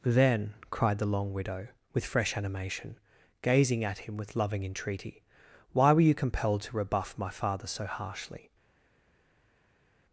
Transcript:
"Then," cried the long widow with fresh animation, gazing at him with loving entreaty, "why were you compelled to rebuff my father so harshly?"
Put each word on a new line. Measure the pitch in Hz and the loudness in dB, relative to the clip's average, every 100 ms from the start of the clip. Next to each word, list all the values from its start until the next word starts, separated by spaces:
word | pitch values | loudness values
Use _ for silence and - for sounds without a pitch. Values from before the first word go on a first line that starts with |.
"Then," | 123 117 131 113 104 - - | 4 6 6 4 -2 -8 -12
cried | - 110 104 | 0 2 2
the | |
long | 104 101 101 | 0 0 -2
widow | 98 98 92 101 _ _ | -4 -6 -8 -10 _ _
with | 131 - | -6 0
fresh | 131 104 - | 0 0 -2
animation, | 101 95 95 - 104 - _ _ _ _ | -4 -4 -6 -8 -12 -16 _ _ _ _
gazing | 127 135 131 117 | 2 4 4 2
at | 107 98 | -2 -6
him | - 104 | -8 -8
with | 101 110 | -6 -2
loving | 104 104 | 0 -2
entreaty, | 95 95 - 98 - - _ _ - - _ | -4 -6 -6 -6 -8 -16 _ _ -20 -20 _
"why | 127 139 | 4 6
were | 156 | 8
you | 160 | 6
compelled | 143 131 - 110 104 | 6 0 0 0 0
to | - 110 | -2 -6
rebuff | 98 101 92 - | -2 -2 -2 -8
my | 95 | -8
father | - 104 95 - | -4 -4 -4 -6
so | - 101 | -8 -8
harshly?" | - 98 92 - - - _ _ _ _ _ _ _ _ _ _ _ _ _ _ _ _ | -8 -8 -10 -14 -16 -18 _ _ _ _ _ _ _ _ _ _ _ _ _ _ _ _